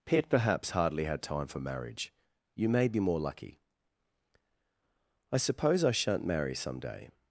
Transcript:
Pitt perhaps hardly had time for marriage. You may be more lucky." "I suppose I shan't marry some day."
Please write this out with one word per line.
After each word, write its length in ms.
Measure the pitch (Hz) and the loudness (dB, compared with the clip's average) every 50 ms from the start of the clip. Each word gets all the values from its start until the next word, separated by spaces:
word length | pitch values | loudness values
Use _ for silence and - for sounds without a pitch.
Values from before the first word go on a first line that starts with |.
| _ | _
Pitt 240 | - 160 160 151 - | 2 2 2 4 4
perhaps 420 | - 123 110 110 92 - - - | 2 4 4 4 2 0 -2 -2
hardly 340 | - 92 85 80 76 78 78 | 0 2 2 2 2 0 -2
had 160 | 78 76 71 | -2 -2 -4
time 260 | - - 78 73 71 | -4 -4 -4 -4 -4
for 120 | 69 - 69 | -4 -6 -6
marriage. 520 | 67 67 65 64 62 58 57 - - - _ _ _ _ _ _ _ _ _ | -6 -4 -4 -6 -6 -8 -8 -10 -10 -10 _ _ _ _ _ _ _ _ _
You 120 | - 107 | -2 0
may 200 | 113 117 123 127 | 2 2 2 2
be 120 | 123 110 110 | 2 2 2
more 200 | 98 92 85 80 | 2 2 2 0
lucky." 400 | 76 71 - - - - - _ _ _ _ _ _ _ _ _ _ _ _ _ _ _ _ _ _ _ _ _ _ _ _ _ _ _ _ _ _ _ _ _ _ _ | -2 -4 -6 -8 -14 -16 -16 _ _ _ _ _ _ _ _ _ _ _ _ _ _ _ _ _ _ _ _ _ _ _ _ _ _ _ _ _ _ _ _ _ _ _
"I 60 | - | 0
suppose 460 | 131 - - - - - 151 175 185 165 | 0 0 0 -2 2 2 2 4 4 4
I 80 | 131 | 2
shan't 340 | 113 - - - 101 - - | 2 2 0 0 0 0 0
marry 300 | 90 85 78 73 67 65 | 0 0 0 0 -2 -4
some 240 | - - - 64 64 | -6 -6 -8 -8 -6
day." 320 | 64 62 50 50 52 - _ _ _ _ | -8 -10 -10 -10 -14 -18 _ _ _ _